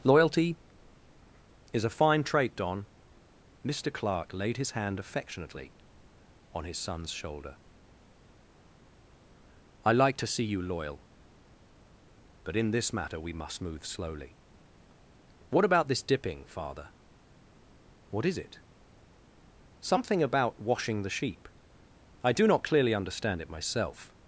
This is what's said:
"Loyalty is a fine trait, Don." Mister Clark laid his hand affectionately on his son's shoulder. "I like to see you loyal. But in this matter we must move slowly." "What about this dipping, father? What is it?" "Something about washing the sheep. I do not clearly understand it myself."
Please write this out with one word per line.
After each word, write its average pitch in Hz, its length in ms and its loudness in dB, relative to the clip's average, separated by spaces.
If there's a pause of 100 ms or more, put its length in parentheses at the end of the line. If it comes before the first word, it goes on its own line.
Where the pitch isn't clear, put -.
"Loyalty 165 540 6 (1160)
is 113 100 0
a 113 60 2
fine 151 340 4
trait, 139 320 0
Don." 95 320 -4 (760)
Mister 147 280 -4
Clark 95 420 -4
laid 101 240 -2
his 135 140 -4
hand 101 280 -2
affectionately 78 760 -10 (800)
on 82 100 -6
his 82 160 -8
son's 82 320 -8
shoulder. 73 480 -10 (2250)
"I 110 80 6
like 131 240 4
to 117 80 -4
see - 180 -2
you 101 180 -2
loyal. 82 440 -6 (1400)
But 92 140 -2
in 113 140 2
this 117 200 0
matter 85 260 -6
we 82 140 -8
must 80 300 -10
move 80 240 -8
slowly." 78 500 -10 (1120)
"What 175 160 4
about 175 240 4
this 131 140 0
dipping, 80 420 -2
father? 73 480 -10 (1160)
What 113 160 -2
is 180 100 2
it?" - 240 -10 (1200)
"Something 196 420 0
about 127 380 0
washing 110 420 0
the 95 140 -4
sheep. - 340 -6 (760)
I 123 80 4
do 196 160 6
not 180 200 4
clearly 127 280 6
understand 95 440 -2
it 80 100 -10
myself." - 680 -4 (120)